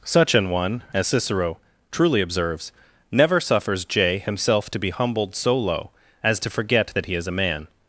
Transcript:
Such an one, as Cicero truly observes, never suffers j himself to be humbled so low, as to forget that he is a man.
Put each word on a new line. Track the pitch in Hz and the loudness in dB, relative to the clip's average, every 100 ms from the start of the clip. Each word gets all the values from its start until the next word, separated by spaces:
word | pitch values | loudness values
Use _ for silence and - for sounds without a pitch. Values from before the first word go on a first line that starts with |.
Such | - 170 160 | 2 2 6
an | 117 95 | 4 2
one, | 90 92 120 - | 0 -2 -4 -4
as | 98 - | -2 0
Cicero | 127 - 98 85 80 _ _ _ | -2 0 -2 -2 -4 _ _ _
truly | - 170 120 | 0 2 2
observes, | 90 90 85 80 - _ _ _ _ | 0 -2 -2 -4 -10 _ _ _ _
never | 117 156 180 | 2 4 2
suffers | - 110 - 95 | 2 0 2 -4
j | 90 113 90 95 | -2 2 2 0
himself | - 101 - 107 - | -4 -2 2 0 0
to | 107 | -6
be | 95 | -4
humbled | - 123 110 101 - | -2 -2 -2 -4 -2
so | 123 131 | 0 0
low, | 101 78 - _ _ _ | 0 -4 -6 _ _ _
as | 110 107 | 0 0
to | 113 | -2
forget | - 107 120 104 | -4 2 2 2
that | 101 | -4
he | 90 | -2
is | 87 87 | -4 -4
a | 90 | -2
man. | 95 78 78 _ | -2 -4 -10 _